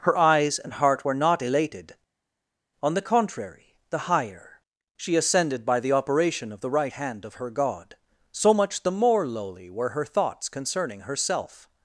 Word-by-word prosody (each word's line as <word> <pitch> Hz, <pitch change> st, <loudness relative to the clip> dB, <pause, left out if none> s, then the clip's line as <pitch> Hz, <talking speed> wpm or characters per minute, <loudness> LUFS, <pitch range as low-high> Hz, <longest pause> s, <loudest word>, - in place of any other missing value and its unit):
Her 175 Hz, -, +3 dB
eyes 155 Hz, -3 st, +5 dB
and -, -, -13 dB
heart 140 Hz, -1 st, +2 dB
were 135 Hz, -1 st, 0 dB
not 160 Hz, +2 st, +2 dB
elated; 125 Hz, -, -2 dB, 0.9 s
on 145 Hz, +2 st, +1 dB
the 195 Hz, -, 0 dB
contrary 225 Hz, +1 st, -2 dB
the -, -, -4 dB
higher -, -, -2 dB, 0.4 s
She 170 Hz, -3 st, -1 dB
ascended 160 Hz, -, +2 dB
by 125 Hz, -1 st, +2 dB
the 135 Hz, +2 st, -1 dB
operation 140 Hz, -4 st, +1 dB
of 100 Hz, -, -15 dB
the 130 Hz, -, -5 dB
right 145 Hz, -2 st, 0 dB
hand 130 Hz, -7 st, -8 dB
of 110 Hz, -, -14 dB
her 125 Hz, -1 st, -8 dB
God, 135 Hz, -2 st, -3 dB, 0.4 s
so 210 Hz, -, +5 dB
much 205 Hz, -2 st, +1 dB
the 180 Hz, -, 0 dB
more 210 Hz, -, +3 dB
lowly 95 Hz, -6 st, -9 dB
were 120 Hz, +7 st, -3 dB
her 150 Hz, +2 st, -4 dB
thoughts 200 Hz, +5 st, -2 dB
concerning 135 Hz, -, -4 dB
Herself. 140 Hz, +5 st, -3 dB
145 Hz, 170 wpm, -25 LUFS, 125-170 Hz, 0.9 s, eyes